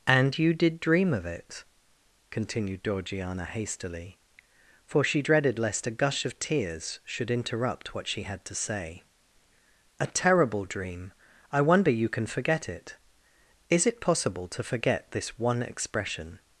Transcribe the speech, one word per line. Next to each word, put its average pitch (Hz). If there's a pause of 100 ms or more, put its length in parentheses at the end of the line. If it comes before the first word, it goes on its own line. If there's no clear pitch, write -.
"And 131
you 165
did 165
dream 170
of 92
it?" - (680)
continued 101
Georgiana, 92
hastily; 92 (640)
for 147
she 151
dreaded 143
lest 110
a 117
gush 135
of 123
tears 90
should 117
interrupt 120
what 92
she -
had 95
to 101
say. 87 (960)
"A 135
terrible 135
dream! 92 (380)
I 143
wonder 170
you 113
can 113
forget 156
it. - (720)
Is 175
it 233
possible 92
to -
forget -
this -
one 120
expression? - (220)